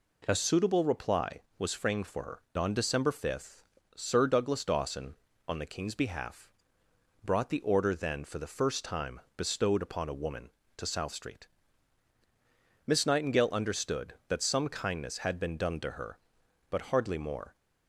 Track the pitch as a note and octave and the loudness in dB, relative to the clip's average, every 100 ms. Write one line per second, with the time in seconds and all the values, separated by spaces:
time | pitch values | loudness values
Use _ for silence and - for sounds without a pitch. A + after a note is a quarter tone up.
0 | _ _ - G2+ - E3+ G3 F3+ D#3 B2+ | _ _ -2 0 2 4 4 4 4 2
1 | - F#2 - - _ _ G2 - G#2+ G#2 | 2 2 2 -8 _ _ -4 0 0 0
2 | F#2+ - - - _ E2+ F#2 G#2 A2 C3 | -2 -6 -8 -12 _ 0 2 2 2 2
3 | C#3 - D2+ C2 - - _ _ _ - | 0 0 -2 -4 -8 -20 _ _ _ -12
4 | - B2 C3+ B2+ B2 C#3 - D2+ C2+ - | 2 4 6 4 2 -2 2 0 0 -6
5 | C2+ - _ _ - D#2+ D2 - G2 G#2+ | -10 -14 _ _ -6 -4 -4 -6 -6 -2
6 | C3 D#2+ B1 - - _ _ _ _ _ | -4 -2 -8 -12 -20 _ _ _ _ _
7 | _ _ - F#2+ A#2+ D3+ G#2+ G2 G2 F2 | _ _ 0 2 2 -2 4 4 4 0
8 | E2+ D2 C#2+ D2+ D2 - C3+ - - E2+ | -2 -4 -6 -8 -8 0 0 0 -4 -4
9 | C#2 B1+ _ - F2+ - G#2 G2+ F2 - | -4 -8 _ -6 -4 0 2 2 0 -4
10 | D#2 C#2 D2+ B1 A#1+ _ _ - E2+ - | -4 -4 -6 -6 -12 _ _ -10 -6 -4
11 | D2+ - - - - _ _ _ _ _ | -4 -6 -12 -16 -20 _ _ _ _ _
12 | _ _ _ _ _ _ _ _ - D3+ | _ _ _ _ _ _ _ _ 0 2
13 | D3 C#3+ D3 B2 A#2+ G#2+ G#2+ G2+ - D2 | 4 2 4 4 4 2 0 -2 -2 -4
14 | - - _ F2 - C3+ D3 - G2 F2 | -4 -16 _ -2 0 0 -2 -4 -4 -4
15 | C2 - F#2 F2 F2 D#2+ F2+ D#2+ C#2+ C2 | -6 -4 -2 -2 -4 0 -2 -2 -6 -8
16 | A1+ - _ _ _ _ _ F#2 - C3 | -10 -12 _ _ _ _ _ -4 2 0
17 | A2 E2 D2+ C2+ G1+ _ _ _ | 2 -4 -2 -6 -8 _ _ _